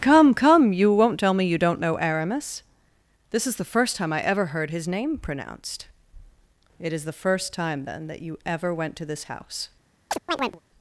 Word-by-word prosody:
"Come, 295 0 +9
come, 285 - +7
you 200 +3 +5
won't 220 +3 +4
tell 190 -2 +3
me 190 -1 +2
you 170 -2 0
don't 170 -1 +2
know 165 -1 -1
Aramis?" 165 - -3 0.7
"This 225 +3 -1
is 255 -5 -2
the 185 - -4
first 240 +5 +1
time 165 -6 -3
I 155 - -1
ever 200 -1 +1
heard 155 -1 -4
his 170 0 -6
name 245 - -3
pronounced." 145 -4 -9 0.9
"It 165 0 -6
is 160 -2 -5
the 160 - -7
first 190 +1 -1
time, 160 -6 -4
then, 155 +3 -10
that 160 0 -12
you 160 -2 -10
ever 175 +1 -3
went 160 -3 -5
to 165 - -9
this 150 -1 -8
house?" - - -9
175 Hz, 190 wpm, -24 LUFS, 160-220 Hz, 0.9 s, Come